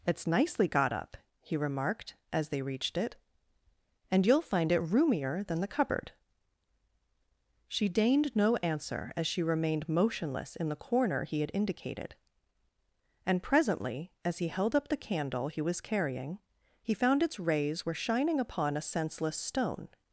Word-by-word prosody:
"It's 175 0 -1
nicely 255 - +3
got - - +3
up," - - -6 0.2
he 160 - -3
remarked, 145 +7 -3 0.2
as 155 -1 0
they 140 -3 -2
reached 135 -1 -3
it; - - -2 0.9
"and 190 0 +4
you'll 260 +7 +7
find 175 - 0
it 175 - +5
roomier 175 - +2
than 170 -4 -3
the 195 - -1
cupboard." 285 +5 -1 1.5
She 210 - +1
deigned 245 +8 +3
no 215 +2 +5
answer 160 -6 -3
as 165 -2 0
she 175 - 0
remained 160 -1 0
motionless 165 - 0
in 165 -2 -2
the 150 - -3
corner 245 - +1
he 155 -1 -2
had 150 0 -2
indicated; 195 -3 -4 1.1
and 185 0 +2
presently, 175 - +1
as 175 -1 -1
he 175 - -1
held 190 - -1
up 290 0 +2
the 300 - +1
candle 145 - -3
he 155 - -5
was 170 +3 -1
carrying, 160 - -3 0.4
he 220 -1 -1
found 255 - +4
its 330 -10 0
rays 155 -2 0
were 165 0 -2
shining 275 - +1
upon 150 - -1
a - - -2
senseless 160 -1 -3
stone. 260 -2 -2
175 Hz, 160 wpm, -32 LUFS, 155-225 Hz, 1.5 s, you'll